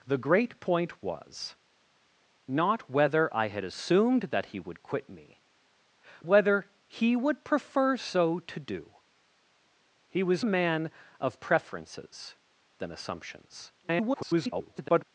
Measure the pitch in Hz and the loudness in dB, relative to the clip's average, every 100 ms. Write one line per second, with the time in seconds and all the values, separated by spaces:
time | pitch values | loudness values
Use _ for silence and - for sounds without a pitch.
0 | 127 135 135 185 240 - - 170 170 - | -2 -4 2 2 2 -6 -2 0 0 -6
1 | 95 78 62 - - - _ _ _ _ | -8 -8 -12 -14 -14 -16 _ _ _ _
2 | _ _ _ _ - 135 180 226 - 131 | _ _ _ _ -4 0 0 0 -2 2
3 | 147 156 160 113 107 101 92 - - 180 | 4 4 2 0 -2 -4 -8 -10 2 4
4 | 233 262 180 101 - 98 87 82 - 143 | 4 2 0 -2 -2 -10 -10 -14 -6 -6
5 | - 90 73 _ _ _ _ _ _ _ | -6 -20 -20 _ _ _ _ _ _ _
6 | - - 160 202 196 202 - _ _ - | -20 -16 4 4 6 0 -2 _ _ 0
7 | 226 247 277 294 - 294 - 277 269 262 | 2 2 0 -4 0 -2 0 0 2 0
8 | - 185 170 170 - 170 135 92 - _ | 0 2 2 0 -6 -12 -6 -8 -8 _
9 | _ _ _ _ _ _ _ _ _ _ | _ _ _ _ _ _ _ _ _ _
10 | _ 175 185 180 240 185 175 160 160 - | _ -2 0 0 2 2 2 0 -4 -10
11 | - _ 131 - - 160 - 87 80 - | -20 _ -6 -6 2 2 2 -14 -12 -16
12 | - - - - _ _ _ _ 90 82 | -16 -18 -20 -20 _ _ _ _ -10 -10
13 | - 87 - - _ - - _ - 170 | -10 -10 -12 -18 _ -20 -20 _ -4 -2
14 | 226 269 - 170 240 196 - - - 170 | 0 -4 0 0 0 -6 -8 -14 0 0
15 | - | 2